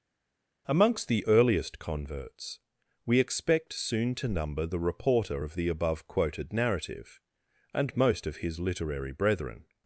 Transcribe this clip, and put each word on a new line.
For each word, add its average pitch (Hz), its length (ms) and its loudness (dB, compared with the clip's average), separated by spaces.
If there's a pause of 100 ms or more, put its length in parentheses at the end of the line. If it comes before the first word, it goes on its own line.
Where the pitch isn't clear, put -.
(680)
Amongst 196 400 4
the 110 180 2
earliest 110 520 4
converts, 71 800 -8 (460)
we 123 140 4
expect - 540 0
soon 120 420 -2
to 127 140 -4
number 78 360 -2
the 85 140 -4
reporter 87 640 0
of 78 140 -8
the 87 120 0
above 82 380 -2
quoted 80 480 -2
narrative, 110 680 -4 (540)
and 139 220 -2
most 123 320 2
of 73 100 -6
his 82 220 -4
literary 76 520 -4
brethren. 80 520 -2 (220)